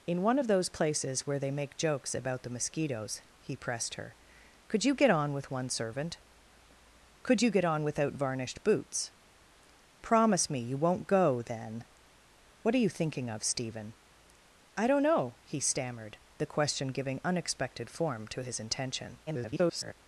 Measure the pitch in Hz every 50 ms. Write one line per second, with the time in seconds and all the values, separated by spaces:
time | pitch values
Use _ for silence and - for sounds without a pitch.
0 | _ - 175 180 185 220 254 285 269 220 202 185 180 - - - 175 151 151 -
1 | - 135 131 - - 143 143 139 135 135 139 147 143 135 - - - 160 147 131
2 | - - - 131 123 131 127 127 - 120 123 120 - - - 160 160 147 127 110
3 | 107 104 - - - - - - - - 139 - - - 120 117 - - - -
4 | 107 113 - - - - - - - - - - - _ - 208 180 269 277 -
5 | 294 247 185 156 147 147 143 139 135 - 139 127 127 127 - - 120 113 110 131
6 | 151 170 - - - - - - _ - - - _ - - - - - _ -
7 | - - - - _ - 254 202 240 240 180 196 180 170 156 151 151 151 - -
8 | 147 135 - 131 143 131 131 131 127 120 - - _ 208 208 135 - _ - -
9 | - - - _ _ _ _ _ - - - - - - - _ - _ _ _
10 | - - 226 220 226 220 202 165 - - 151 127 117 120 135 139 156 170 185 -
11 | 160 - 196 190 180 151 127 120 117 - 117 113 113 113 110 117 120 - - -
12 | - - - - _ _ - _ _ - _ - - 220 233 262 233 175 - -
13 | 170 156 - 147 127 117 110 107 - - - - 120 113 110 110 104 107 117 _
14 | _ - - - - - - - _ - _ - - _ _ - 214 247 277 285
15 | 277 302 330 254 139 120 - - _ - - 139 - - - 151 131 123 120 117
16 | 110 104 - - - - - - 151 - - 160 147 135 - - 143 131 123 139
17 | 131 135 131 - - 175 180 170 - - - - 135 123 - - 120 - - -
18 | 165 156 123 110 110 107 - 131 127 123 113 - 110 110 - - 131 131 - -
19 | 113 - 120 - - 156 156 123 120 110 139 170 185 165 - - - 110 - _
20 | -